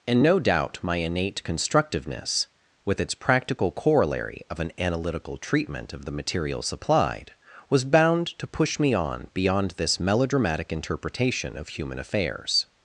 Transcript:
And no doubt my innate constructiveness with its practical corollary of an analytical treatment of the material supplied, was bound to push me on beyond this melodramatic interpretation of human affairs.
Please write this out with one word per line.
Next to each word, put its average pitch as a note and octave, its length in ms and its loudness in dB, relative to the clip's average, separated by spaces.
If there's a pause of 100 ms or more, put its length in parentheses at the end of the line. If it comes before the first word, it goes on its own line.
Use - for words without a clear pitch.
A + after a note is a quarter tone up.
And B2 160 6
no F3+ 180 6
doubt F2 420 2
my F2 140 0
innate F2 480 -2
constructiveness D#2 1000 -2 (400)
with G2 140 0
its F2 140 -2
practical B2+ 560 0
corollary D2+ 800 0
of - 100 -8
an D#2+ 200 -4
analytical E2 580 -4
treatment C#2 560 -4
of C#2 140 -12
the D2+ 40 -6
material C#2+ 520 -4
supplied, D2 720 -2 (360)
was C3+ 160 2
bound E3 420 4
to - 200 -10
push - 340 -2
me C#3+ 120 4
on D2 400 0
beyond F#2 400 2
this - 280 -2
melodramatic G2+ 720 2
interpretation D#2+ 840 -4
of D2+ 120 -10
human C2 300 -8
affairs. C#2+ 680 -2 (180)